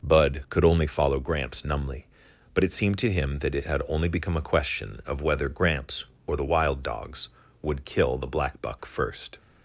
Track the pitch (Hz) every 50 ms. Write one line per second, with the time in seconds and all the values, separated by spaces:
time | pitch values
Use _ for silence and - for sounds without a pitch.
0 | - 73 80 78 76 71 67 67 - - - 95 82 85 85 82 78 71 - -
1 | 73 69 69 69 65 - 80 73 65 58 - - - 71 73 71 69 67 67 78
2 | - _ _ _ - - - _ _ - _ - 92 90 - - 107 101 101 -
3 | - 113 95 87 69 69 71 71 73 76 73 71 69 80 73 69 - - 78 78
4 | 82 85 82 87 - 90 85 80 - - - 80 - - - - - 50 50 53
5 | - - 71 67 73 78 73 69 71 69 67 - 95 85 78 69 69 - - -
6 | - - - _ _ - 78 - 69 71 82 82 80 73 69 67 65 64 58 55
7 | - - - - - - - - - - _ _ - 76 73 69 - - - 107
8 | 80 64 64 65 65 - - 78 69 67 - - - 57 - - - - - -
9 | 69 - - - - - - - _ _ _ _